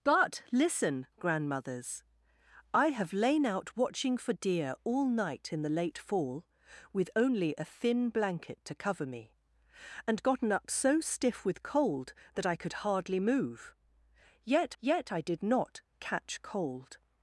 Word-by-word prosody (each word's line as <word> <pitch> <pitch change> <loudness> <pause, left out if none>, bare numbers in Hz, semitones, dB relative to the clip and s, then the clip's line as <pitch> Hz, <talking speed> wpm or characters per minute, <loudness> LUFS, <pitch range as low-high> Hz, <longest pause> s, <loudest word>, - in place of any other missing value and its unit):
But 320 +6 +5
listen, 245 - +3
grandmothers! 140 -7 -2 0.7
I - - +7
have 205 - -1
lain 265 +9 +4
out 205 -1 -3
watching 255 0 +1
for 235 0 -2
deer 170 - -1
all 265 +5 +2
night 220 -10 -1
in 160 -2 -2
the 150 - -1
late 170 +1 -1
fall, 150 -5 -3 0.5
with 185 -3 +1
only 220 - +3
a 155 - -5
thin 240 0 +1
blanket 200 -7 -2
to 150 - -9
cover 175 -2 -3
me, 115 -4 -12 0.7
and 225 -2 +1
gotten 255 -5 +2
up 190 - 0
so 275 +4 +5
stiff 255 -7 0
with 185 -3 -1
cold 230 - 0 0.2
that 195 -1 -1
I 175 -1 +2
could 170 0 -7
hardly 190 -2 0
move; 200 - 0 0.7
yet 300 +4 +2
yet 300 - +1
I 170 - 0
did 170 +1 -3
not 255 - +1 0.2
"catch - - -4
cold." 130 -10 -6
200 Hz, 150 wpm, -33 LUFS, 160-250 Hz, 0.7 s, I